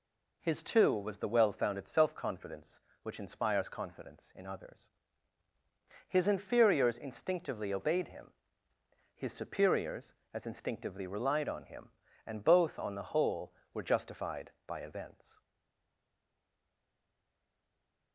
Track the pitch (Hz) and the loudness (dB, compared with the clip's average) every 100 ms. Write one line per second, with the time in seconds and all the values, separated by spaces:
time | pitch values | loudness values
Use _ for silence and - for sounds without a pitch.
0 | _ _ _ _ - 151 - 226 180 110 | _ _ _ _ -2 -2 2 4 6 4
1 | 101 98 107 117 107 98 110 98 - - | -2 -4 0 4 4 4 -2 -2 -2 2
2 | 156 - 113 92 85 78 - - _ _ | 2 2 -6 -6 -10 -12 -14 -20 _ _
3 | 113 - 98 - 113 101 92 - 92 85 | -10 -8 -10 -2 2 2 0 -6 -8 -8
4 | 82 73 - - 92 95 - - - _ | -16 -16 -20 -14 -10 -10 -12 -20 -20 _
5 | _ _ _ _ _ _ _ _ _ - | _ _ _ _ _ _ _ _ _ -20
6 | _ 185 175 196 - 240 220 156 123 117 | _ 2 2 0 0 4 6 6 4 2
7 | 95 - - 180 - 110 101 98 156 180 | -8 -8 -4 -4 -4 -4 -2 0 0 -2
8 | - - 57 _ _ _ _ _ _ _ | -2 -12 -18 _ _ _ _ _ _ _
9 | _ _ 127 - - - 196 135 80 98 | _ _ -8 -6 -8 2 4 4 0 -6
10 | - _ _ 113 - 110 - 113 107 95 | -12 _ _ -8 -6 -6 -6 -6 -8 -6
11 | 92 101 127 147 156 78 71 62 55 _ | -6 -2 -2 -2 -2 -6 -10 -16 -16 _
12 | _ _ - 110 101 180 170 - 104 98 | _ _ -10 0 6 6 6 -2 -6 -6
13 | - 156 131 87 87 _ _ 110 92 120 | -2 0 2 0 -8 _ _ -10 0 0
14 | - 101 90 76 71 _ - 80 76 98 | 0 -6 -6 -6 -10 _ -10 -8 -6 -10
15 | 78 - - - _ _ _ _ _ _ | -10 -14 -20 -20 _ _ _ _ _ _
16 | _ _ _ _ _ _ _ _ _ _ | _ _ _ _ _ _ _ _ _ _
17 | _ _ _ _ _ _ _ _ _ _ | _ _ _ _ _ _ _ _ _ _
18 | _ | _